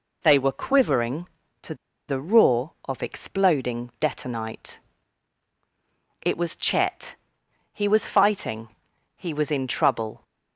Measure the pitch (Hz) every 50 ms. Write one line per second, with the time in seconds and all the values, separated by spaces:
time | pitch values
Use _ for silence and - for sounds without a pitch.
0 | _ _ _ _ _ 165 147 139 127 139 - - - - 262 277 240 165 143 120
1 | 117 117 131 165 180 _ _ _ _ _ _ _ - - 151 - _ _ _ _
2 | _ - 139 131 139 175 214 233 190 139 120 117 135 165 _ _ - - 131 -
3 | 127 117 - - - - _ 190 196 185 160 139 117 123 117 117 120 120 _ _
4 | - 147 - - - 135 120 113 110 113 - _ - - - - _ _ _ _
5 | _ _ _ _ _ _ _ _ _ _ _ _ _ _ _ _ _ _ _ _
6 | _ _ _ _ - 175 - - 175 165 - _ - - - 160 117 - _ _
7 | - - - _ _ _ _ _ _ _ _ _ _ _ _ - 202 202 208 220
8 | - - - 208 190 214 208 - - 131 110 110 113 - _ _ _ _ _ _
9 | _ _ _ _ - 175 151 147 151 - 151 135 131 123 - - 160 143 123 -
10 | 113 110 117 - _ _ _ _ _ _ _